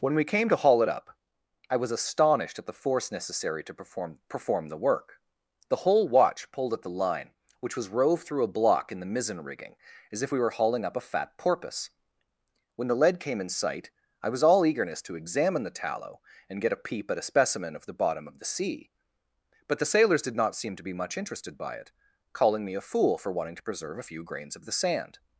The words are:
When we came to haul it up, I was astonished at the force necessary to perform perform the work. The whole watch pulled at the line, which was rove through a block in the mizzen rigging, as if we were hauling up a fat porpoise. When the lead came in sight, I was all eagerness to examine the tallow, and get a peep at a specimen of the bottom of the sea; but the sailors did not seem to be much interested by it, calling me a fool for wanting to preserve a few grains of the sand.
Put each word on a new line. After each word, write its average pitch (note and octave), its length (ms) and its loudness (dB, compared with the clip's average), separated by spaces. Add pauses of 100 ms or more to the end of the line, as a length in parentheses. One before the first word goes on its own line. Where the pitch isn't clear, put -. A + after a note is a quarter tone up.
When C#3 140 0
we D3+ 100 2
came G#3+ 240 0
to F3 60 6
haul B2+ 260 6
it G#2+ 80 4
up, - 220 -6 (580)
I B2+ 80 2
was A#2+ 140 -2
astonished C3 640 2
at - 80 -12
the - 80 -8
force C3 380 -2
necessary E2+ 520 -4
to - 100 -14
perform F2+ 440 -10 (120)
perform F#2 400 -2
the D#2 140 -8
work. - 380 0 (480)
The - 160 0
whole G3+ 220 4
watch A#2+ 440 4
pulled B2+ 220 -2
at A2 80 -6
the F#2+ 80 -10
line, F2 460 -2 (240)
which - 160 -6
was A2+ 120 -4
rove C3+ 360 2
through C#3+ 200 -2
a G2+ 100 -2
block G#2 380 4
in G2 80 -8
the F#2 60 -8
mizzen G#2 380 -4
rigging, C#2+ 320 -12 (360)
as G#2+ 120 -6
if C3+ 100 -2
we C3+ 80 2
were A#2 120 4
hauling A2+ 340 2
up F2+ 100 -4
a B2 60 -2
fat - 360 -6
porpoise. - 520 -2 (880)
When B2 100 -4
the A#2+ 80 4
lead E3+ 240 4
came B2+ 220 -4
in F#2 80 -6
sight, E2 420 -6 (320)
I G#2+ 60 0
was B2 120 -2
all E3+ 240 8
eagerness A#2 360 0
to F2 160 -10
examine B2+ 480 -2
the F2+ 120 -10
tallow, C2+ 440 -8 (280)
and G2 120 -8
get A2 120 2
a - 100 -6
peep - 280 -6
at E2+ 80 -2
a - 100 -10
specimen G2+ 460 0
of D2 100 -14
the - 80 -12
bottom D#2 320 -2
of C#2 140 -18
the - 100 -12
sea; - 420 -6 (760)
but D3 120 -2
the D3 120 -2
sailors G#3 300 6
did A#2 160 -6
not A2 180 0
seem G2+ 220 -8
to - 60 -16
be F#2 100 -6
much F2+ 240 -6
interested F#2+ 400 -10
by B1+ 180 -8
it, - 160 -16 (400)
calling G#2+ 320 2
me F#2+ 100 -6
a F#2+ 140 -6
fool D#3 300 2
for F#2+ 160 -6
wanting E2 240 -6
to - 100 -16
preserve D#2+ 320 -8
a - 100 -14
few E2 180 -12
grains D2 340 -10
of - 80 -20
the - 100 -6
sand. E3 440 -2 (200)